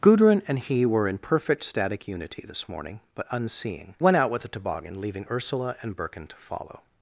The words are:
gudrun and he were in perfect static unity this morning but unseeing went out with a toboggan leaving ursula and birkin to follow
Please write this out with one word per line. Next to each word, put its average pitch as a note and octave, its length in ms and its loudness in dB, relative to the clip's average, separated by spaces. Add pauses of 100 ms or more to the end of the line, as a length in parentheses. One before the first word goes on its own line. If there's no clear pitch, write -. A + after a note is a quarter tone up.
gudrun G#3+ 460 8
and C#3 100 0
he B2 260 0
were A2 240 4
in G2 120 -2
perfect - 440 0
static G2+ 440 -4
unity F2 400 -8
this - 200 -10
morning D#2+ 340 -12 (120)
but - 160 -8
unseeing A2+ 680 -6
went F#3 180 4
out C3+ 140 2
with A#2 160 -4
a - 20 -12
toboggan F2+ 540 -6
leaving G2 280 -6
ursula B2+ 520 -4
and A2 120 -8
birkin E2 340 -8
to - 100 -18
follow - 460 -12 (180)